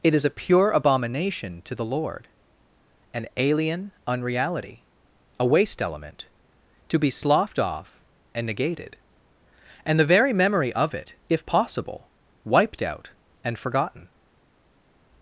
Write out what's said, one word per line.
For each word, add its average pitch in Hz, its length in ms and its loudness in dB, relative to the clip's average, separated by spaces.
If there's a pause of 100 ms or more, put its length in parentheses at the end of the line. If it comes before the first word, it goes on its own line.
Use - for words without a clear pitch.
It 156 120 6
is 143 100 2
a 139 60 2
pure 185 400 2
abomination 131 920 0
to - 120 -10
the 117 100 -4
Lord, 131 420 -6 (840)
an 117 140 -8 (100)
alien 156 540 -2 (160)
unreality, 123 760 -4 (540)
a 127 60 2
waste 165 340 2
element, 76 480 -8 (640)
to 160 80 0
be 147 140 2
sloughed 151 480 2
off 90 440 -6 (300)
and 117 140 -6
negated, 123 500 -6 (880)
and 156 140 2
the 151 120 4
very 233 220 6
memory 185 400 2
of 151 220 0
it, - 180 -12 (160)
if 160 160 0
possible, - 640 -2 (340)
wiped 151 380 2
out 78 300 -6 (320)
and 117 160 -4
forgotten. 131 500 -4 (1120)